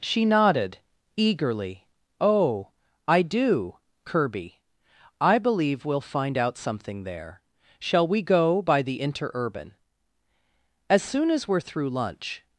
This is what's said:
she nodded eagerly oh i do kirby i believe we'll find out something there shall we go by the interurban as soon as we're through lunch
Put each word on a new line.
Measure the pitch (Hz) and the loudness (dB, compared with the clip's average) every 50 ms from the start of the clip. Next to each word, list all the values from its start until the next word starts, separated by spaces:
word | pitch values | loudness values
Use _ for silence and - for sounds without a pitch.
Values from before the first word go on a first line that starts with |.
she | - - - 226 220 | -6 -2 0 2 2
nodded | 220 214 214 214 202 160 127 101 92 - _ _ _ _ _ _ _ _ | 4 4 6 6 4 4 2 -2 -4 -8 _ _ _ _ _ _ _ _
eagerly | - 214 220 202 147 160 127 113 107 98 92 92 92 _ _ _ _ _ _ _ _ | 0 0 0 2 0 -2 -2 -2 -2 -6 -8 -8 -12 _ _ _ _ _ _ _ _
oh | 175 208 214 208 185 135 113 98 98 _ _ _ _ _ _ _ _ | 2 2 4 4 2 2 0 -4 -8 _ _ _ _ _ _ _ _
i | - 165 180 | 2 2 2
do | 180 151 196 233 262 262 185 123 92 90 - _ _ _ _ _ _ | 2 2 0 0 2 2 2 0 0 -4 -10 _ _ _ _ _ _
kirby | - - 170 147 127 104 101 85 90 _ _ _ _ _ _ _ _ _ _ - - _ _ | -4 0 0 0 0 -2 -8 -10 -10 _ _ _ _ _ _ _ _ _ _ -20 -20 _ _
i | - 175 208 | 2 4 4
believe | 240 202 247 233 185 156 143 143 127 - | 4 2 0 0 2 0 0 0 -2 -2
we'll | 147 143 143 | -2 -2 -2
find | - - - 143 135 139 135 | -4 -4 -4 -2 -2 0 0
out | 127 120 123 120 | 0 0 -2 -2
something | - - 123 110 104 - - 101 98 95 | -4 -6 -6 -6 -6 -8 -10 -10 -8 -8
there | 95 87 82 80 82 92 _ _ _ _ _ _ _ _ _ | -10 -10 -10 -12 -14 -16 _ _ _ _ _ _ _ _ _
shall | - - - 175 170 | -6 0 2 2 2
we | 165 196 220 | 2 0 -2
go | 180 - 190 170 165 165 175 202 | 0 2 2 4 4 2 2 0
by | 190 170 151 143 | 2 2 2 2
the | 135 127 131 123 | 2 -2 -6 -4
interurban | 139 147 143 - 151 - - 123 123 117 - 101 76 - _ _ _ _ _ _ _ _ _ _ _ _ _ _ _ _ _ _ _ _ _ _ _ _ | -4 -6 -4 -6 -10 -8 -6 -6 -6 -6 -8 -10 -14 -16 _ _ _ _ _ _ _ _ _ _ _ _ _ _ _ _ _ _ _ _ _ _ _ _
as | 190 202 - | 2 2 2
soon | - - 277 320 330 | 0 -2 0 2 2
as | 320 285 - | 0 0 0
we're | - 196 180 | 0 -2 -2
through | - - - 156 143 135 | -2 -4 -6 -4 -4 -2
lunch | 123 127 120 98 - _ - - - - _ _ _ | -2 -2 -4 -4 -6 _ -12 -12 -12 -12 _ _ _